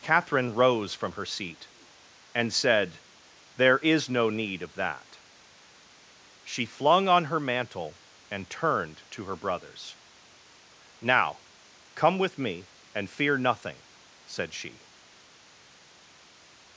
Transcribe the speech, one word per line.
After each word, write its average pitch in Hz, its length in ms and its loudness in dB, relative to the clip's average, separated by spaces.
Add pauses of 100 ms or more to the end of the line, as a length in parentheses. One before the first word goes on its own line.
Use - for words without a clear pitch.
Catherine 143 540 0
rose 117 400 2
from 95 180 -6
her 98 140 -8
seat, - 420 -10 (640)
and 117 180 0
said, 101 500 2 (540)
"There 127 220 6
is 160 320 2
no 117 220 2
need 104 320 -4
of 82 100 -12
that." 85 460 -8 (1200)
She - 220 -4
flung 165 420 4
on 175 180 4
her 156 140 -2
mantle 120 640 -6 (280)
and 98 200 -8
turned 98 600 -2
to 107 140 -12
her 95 100 -6
brothers. 85 640 -8 (1000)
"Now, 113 440 2 (500)
come 170 240 2
with 185 220 -2
me, 101 320 -8 (240)
and 101 140 -4
fear 143 280 0
nothing," 120 480 -2 (400)
said 82 300 -8
she. - 320 -14 (1900)